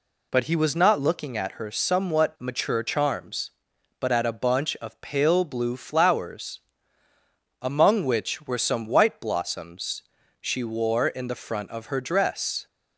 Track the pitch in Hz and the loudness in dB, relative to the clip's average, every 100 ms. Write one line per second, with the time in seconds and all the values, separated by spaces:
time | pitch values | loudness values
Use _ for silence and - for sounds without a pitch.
0 | _ _ _ 127 127 165 151 147 185 190 | _ _ _ 0 2 2 2 4 4 6
1 | 139 175 143 113 98 - 107 - - 180 | 2 0 -4 -4 -4 -4 -8 -4 0 0
2 | 190 156 156 _ 127 123 - 117 117 147 | 2 2 2 _ -6 -4 -2 -2 0 0
3 | 147 101 85 - - _ _ _ _ _ | 0 0 -6 -8 -8 _ _ _ _ _
4 | 127 120 117 113 127 127 151 - 113 _ | 0 2 2 0 2 2 0 -6 -10 _
5 | - 143 151 180 165 131 120 123 - 151 | -4 2 4 4 0 -2 -2 -2 -2 4
6 | 180 135 87 90 - - _ _ _ _ | 4 2 -4 -10 -12 -14 _ _ _ _
7 | _ _ _ _ _ _ 127 143 175 220 | _ _ _ _ _ _ -4 4 6 6
8 | 143 113 - - - 123 - 120 110 139 | 2 0 -2 -10 -6 -4 0 -2 2 4
9 | 220 - 110 87 87 - 85 85 - - | 4 0 -2 -2 -2 -8 -10 -10 -10 -10
10 | _ _ _ _ - 131 117 113 113 113 | _ _ _ _ -6 -4 -4 -2 0 2
11 | 147 127 123 123 - 110 101 117 - 135 | 0 -2 -8 -8 -4 -6 -4 -10 -4 -4
12 | 131 185 180 - - - - _ _ | 0 0 0 -2 -8 -8 -12 _ _